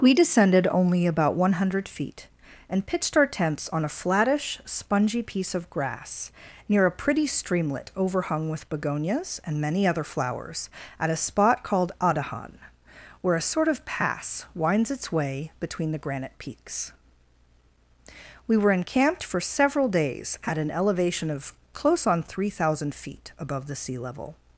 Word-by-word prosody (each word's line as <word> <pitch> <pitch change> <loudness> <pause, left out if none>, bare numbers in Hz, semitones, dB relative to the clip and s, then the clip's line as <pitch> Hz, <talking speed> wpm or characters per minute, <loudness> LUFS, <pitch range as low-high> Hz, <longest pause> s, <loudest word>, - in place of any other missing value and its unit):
We 260 +1 +9
descended 200 - +7
only 180 -1 +4
about 160 -4 +3
one 185 +3 +4
hundred 195 +1 0
feet 145 - -9 0.4
and 190 +2 -2
pitched 345 -1 -1
our 290 -2 +8
tents 165 - -2
on 160 -1 0
a 150 - -2
flattish, 220 - +1
spongy 215 +3 0
piece 190 -3 -5
of 175 -1 -4
grass, - - -5 0.4
near 200 -3 +6
a - - +2
pretty 290 - +1
streamlet 165 - -1
overhung 185 -5 -1
with 155 -1 -7
begonias 155 - -3
and 150 -4 -4
many 165 +7 +1
other 170 -4 +2
flowers, 125 - -5 0.3
at 160 0 +1
a 160 - 0
spot 210 +8 +3
called 185 -3 +1
Adahan, 160 -6 -1 0.7
where 180 -2 +3
a 165 - 0
sort 315 - +1
of 310 -5 0
pass - - -3
winds 195 +7 +2
its 275 -2 -5
way 150 -1 -2
between 165 -1 -4
the 155 - -3
granite 135 -2 -7
peaks. 60 -1 -8 1.5
We 225 - +4
were 205 -1 +5
encamped 260 - +2
for 180 - -2
several 280 +6 +3
days 155 - -1
at 160 - -1
an 155 -1 -2
elevation 180 -2 +1
of 145 -1 -6 0.2
close 330 +4 +2
on 170 -2 +3
three 195 +5 -4
thousand 155 -5 -1
feet 140 - -14
above 140 -3 -6
the 145 - -7
sea 130 -1 -6
level. 125 - -11
180 Hz, 160 wpm, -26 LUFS, 155-205 Hz, 1.5 s, We